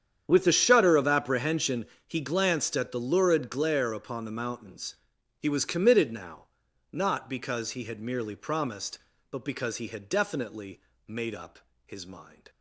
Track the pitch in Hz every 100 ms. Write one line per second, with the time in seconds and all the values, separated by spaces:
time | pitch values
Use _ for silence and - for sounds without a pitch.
0 | _ _ - 180 180 - - 247 190 156
1 | 135 147 131 127 143 160 - 123 110 _
2 | _ 165 135 180 190 160 - 139 123 123
3 | 123 180 185 160 120 131 160 147 120 107
4 | - 117 110 110 120 123 104 87 - -
5 | _ _ _ _ 151 143 - 170 214 226
6 | 135 113 87 76 - _ _ _ _ 143
7 | 190 143 123 127 - 120 113 127 110 107
8 | 113 127 107 101 - 156 135 101 - -
9 | _ _ _ 135 143 123 120 107 110 107
10 | 101 196 202 147 110 110 101 90 _ _
11 | - 113 117 98 85 - _ _ _ 101
12 | 90 90 80 78 - _